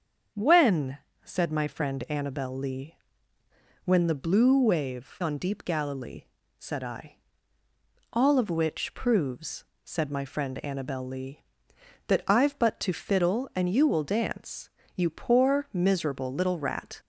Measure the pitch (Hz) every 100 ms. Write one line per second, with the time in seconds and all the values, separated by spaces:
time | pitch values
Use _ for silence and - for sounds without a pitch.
0 | _ _ _ - 233 349 262 170 135 139
1 | _ _ - - 165 156 147 - 143 135
2 | - 147 143 135 131 131 135 131 147 _
3 | _ _ _ _ _ _ _ _ - 180
4 | 170 147 156 202 247 269 240 165 135 127
5 | 127 - 165 147 180 208 - 160 143 139
6 | 120 139 _ _ _ _ - 139 123 117
7 | 156 _ _ _ _ _ _ _ _ _
8 | _ 233 277 277 208 165 160 - - -
9 | 240 220 139 127 - - _ _ - -
10 | 143 143 139 - 139 131 147 139 131 135
11 | 127 131 131 - _ _ _ _ - _
12 | - 190 - 214 285 - 208 - - 165
13 | - 196 175 220 269 - 180 208 302 165
14 | 147 214 220 - - - - _ _ -
15 | 175 - - 240 262 285 277 180 185 190
16 | 151 139 131 139 185 175 139 - - -